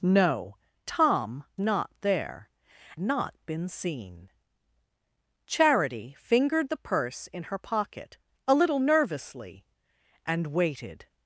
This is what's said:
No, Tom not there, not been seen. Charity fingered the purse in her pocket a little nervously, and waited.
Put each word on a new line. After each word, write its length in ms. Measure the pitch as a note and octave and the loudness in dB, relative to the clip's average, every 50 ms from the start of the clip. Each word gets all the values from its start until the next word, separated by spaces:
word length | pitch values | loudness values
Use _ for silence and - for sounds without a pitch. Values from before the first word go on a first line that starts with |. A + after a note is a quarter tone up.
No, 560 | - F3+ F#3+ G3 F#3 E3 C3 G#2+ F2+ G2 G#2 _ _ _ _ _ _ | 4 6 6 6 6 4 2 -2 -6 -12 -14 _ _ _ _ _ _
Tom 600 | - - - D#4+ D4 G#3 C#3+ A2+ G#2 A#2+ C#3 - _ _ - | -8 2 2 4 4 4 2 0 -4 -6 -10 -12 _ _ -4
not 320 | G3 A3 G#3+ F3 - - _ _ | -2 0 0 0 -2 -4 _ _
there, 500 | - G3+ F#3+ D3+ F#2 - C2 D2 G#2+ _ _ _ _ _ _ - - - - D#3 | 0 0 0 0 0 -4 -8 -12 -16 _ _ _ _ _ _ -20 -20 -18 -10 -6
not 340 | F3+ A3+ C#4+ B3+ - - _ _ _ | -2 -2 -2 -2 -2 -6 _ _ _
been 220 | - D#3 D#3+ F3 | -6 -4 -4 -4
seen. 600 | F3+ - - - F3+ D#3 B2+ G2+ F2+ F2 E2+ F#2 G2 _ _ _ _ _ _ _ _ _ _ _ _ _ _ _ _ _ _ _ _ _ _ _ | -6 -8 -6 -6 -6 -6 -6 -10 -12 -14 -18 -20 -20 _ _ _ _ _ _ _ _ _ _ _ _ _ _ _ _ _ _ _ _ _ _ _
Charity 720 | - - - D#4 D#4 C#4 G#3 D#3 B2+ B2 A2 G2+ C3 C#3 | -10 0 2 4 4 4 2 0 -2 -4 -8 -12 -12 -16
fingered 520 | - _ - A#3 B3 C4+ C#4+ D#4 D#4+ D#4 | -20 _ 2 2 4 4 2 0 0 0
the 100 | C4+ D#4 | -2 -6
purse 500 | - _ - G3+ D#3+ B2+ B2 - - - | -8 _ -2 -2 -2 -2 -2 -6 -12 -16
in 160 | - - F3 E3+ | -12 -12 -12 -8
her 140 | - G3 | -8 -10
pocket 600 | F#3+ - - - G#3+ G#3 _ - - - _ - _ _ _ _ _ _ | -10 -6 -4 -4 -4 -4 _ -10 -14 -14 _ -20 _ _ _ _ _ _
a 60 | - C4+ | 4 6
little 260 | C#4+ F4 E4 D4 C#4 | 6 6 4 4 2
nervously, 840 | C4 C#4 D#4 D#4+ D4 F#3 E3 C#3 - - - C3+ A2 F#2 F2+ G2 _ _ _ _ _ _ _ _ _ _ _ _ _ | 2 4 4 4 4 2 -2 -8 -8 -12 -14 -12 -12 -12 -14 -18 _ _ _ _ _ _ _ _ _ _ _ _ _
and 220 | D#3 E3 E3 E3 | -4 -2 -2 -2
waited. 580 | D3+ C#3+ F3 F3+ E3 C#3 - - G2 D#2+ - - _ _ _ _ | -2 0 0 0 0 -2 -6 -12 -14 -14 -16 -20 _ _ _ _